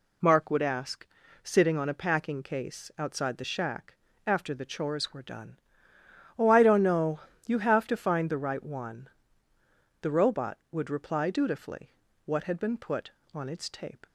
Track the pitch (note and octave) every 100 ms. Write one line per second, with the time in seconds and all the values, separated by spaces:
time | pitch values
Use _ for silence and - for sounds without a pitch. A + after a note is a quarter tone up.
0 | _ _ E3+ D#3+ - D3 D3 B2+ C#3 -
1 | - _ _ - - - D#3+ D#3 C#3+ C#3+
2 | F#3 D#3+ D#3+ C#3+ C3+ C#3 C3 - - -
3 | D3 - C3+ A#2+ C3 - E3 A#2 - _
4 | _ _ - G3 - C3 C3 - D3 D3
5 | - C#3+ B2+ A2+ A2+ B2 _ _ _ _
6 | - - - - A3+ A3+ A3+ G#3 F#3+ E3+
7 | D#3+ D3+ - _ - A3+ A3 A3 - A#3
8 | G3 E3+ E3 D3 C#3 C3+ D3 C#3 A#2 A#2
9 | C3 _ _ _ _ _ _ _ _ _
10 | D#3+ D3+ A3+ G#3 A#2 - _ E3 C3+ C#3+
11 | - D#3 D#3+ F#3+ C#4 C#3+ - - - _
12 | _ _ - D3 D#3+ F3 G#3+ A#3 - C3+
13 | - _ _ D#3 C3 E3+ - - D3+ C3
14 | -